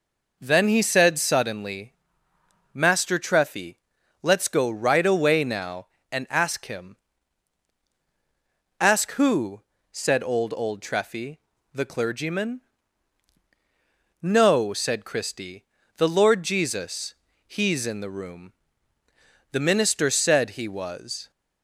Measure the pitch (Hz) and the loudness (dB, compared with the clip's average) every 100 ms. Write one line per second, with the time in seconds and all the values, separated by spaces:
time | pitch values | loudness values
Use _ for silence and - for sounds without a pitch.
0 | _ _ _ _ 127 156 214 220 214 190 | _ _ _ _ 2 4 4 2 4 6
1 | 175 151 - 135 113 107 101 98 110 _ | 4 4 0 2 0 -4 -8 -10 -12 _
2 | _ _ _ _ _ _ _ 131 165 185 | _ _ _ _ _ _ _ 0 2 2
3 | - 180 - 175 147 101 87 - _ _ | -2 -4 2 2 2 -4 -12 -16 _ _
4 | _ _ 151 190 - 156 123 107 123 151 | _ _ 0 0 2 0 0 0 2 2
5 | 180 185 151 160 135 107 90 90 - _ | 2 2 4 2 0 -4 -6 -10 -14 _
6 | _ 131 131 151 170 - - 98 92 104 | _ -10 -2 -2 -2 -4 -10 -12 -14 -20
7 | _ _ _ _ _ _ _ _ _ _ | _ _ _ _ _ _ _ _ _ _
8 | _ _ _ _ _ _ _ _ 190 208 | _ _ _ _ _ _ _ _ 2 2
9 | - - 277 185 104 101 _ _ _ - | -2 2 2 2 -2 -8 _ _ _ -6
10 | - 135 - 120 113 110 113 104 - 107 | 0 0 2 -2 -2 -4 -6 -6 -4 -4
11 | - 117 127 151 _ _ _ 131 135 - | -4 -10 -10 -14 _ _ _ -8 -8 -4
12 | 117 120 156 180 220 254 _ _ _ _ | -4 -4 -6 -4 -6 -8 _ _ _ _
13 | _ _ _ _ _ _ _ _ _ _ | _ _ _ _ _ _ _ _ _ _
14 | _ _ 170 220 220 143 107 98 - 113 | _ _ 0 4 6 4 0 -4 -4 -4
15 | - 113 - - 92 92 _ _ _ - | -4 -8 -8 -10 -14 -14 _ _ _ -2
16 | 160 170 214 220 160 196 147 104 87 - | 0 4 4 4 0 -2 -2 -4 -8 -10
17 | - _ _ _ _ - 202 147 117 104 | -12 _ _ _ _ -2 0 0 -2 -6
18 | 101 98 92 87 90 _ _ _ _ _ | -8 -10 -10 -14 -20 _ _ _ _ _
19 | _ _ _ _ _ 139 151 202 214 - | _ _ _ _ _ -2 2 2 0 0
20 | 143 - - 147 110 101 110 98 90 87 | 0 0 4 2 2 -6 -8 -6 -8 -10
21 | 120 - - _ _ _ | -12 -14 -14 _ _ _